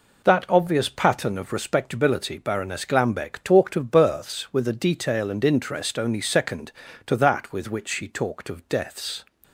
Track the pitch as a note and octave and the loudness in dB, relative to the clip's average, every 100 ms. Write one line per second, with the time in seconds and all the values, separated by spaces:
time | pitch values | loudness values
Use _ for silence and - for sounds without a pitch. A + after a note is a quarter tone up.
0 | _ _ - F#3 - F3+ F3 D3+ B2 - | _ _ 2 2 4 2 4 0 0 2
1 | E3 - - F#2+ G#2+ A2 - C#3+ - A2+ | 2 2 -4 -4 -6 -8 -2 -2 -2 0
2 | C#3+ A2 - - - G2+ F#2+ F2+ - C3+ | 0 0 -4 -8 -4 -4 -4 -8 0 2
3 | B2 F#2+ D2 - - F#3 F#3 E3+ B2 D#3+ | 2 0 -6 -10 4 4 4 -4 2 4
4 | C3+ D2+ - - - C3+ A#2+ A2+ F3 E3+ | 4 0 -8 -12 -4 -2 -2 0 0 0
5 | - A2+ G#2 G2+ C#3 C#3 - D#2 - - | -2 -2 -2 2 2 2 0 -6 -6 -2
6 | A#2 G#2+ - - - F2 D2+ - - - | -2 -2 0 0 0 -10 -12 -18 -20 -20
7 | - A#2+ C#3 - - G2 F#2 G#2+ - - | -4 2 2 2 -4 -10 -6 -8 -6 -8
8 | G2+ - G#2 - - F2 _ B2 - - | -6 -6 -6 -6 -12 -12 _ -4 -4 -10
9 | - - - _ _ | -10 -10 -14 _ _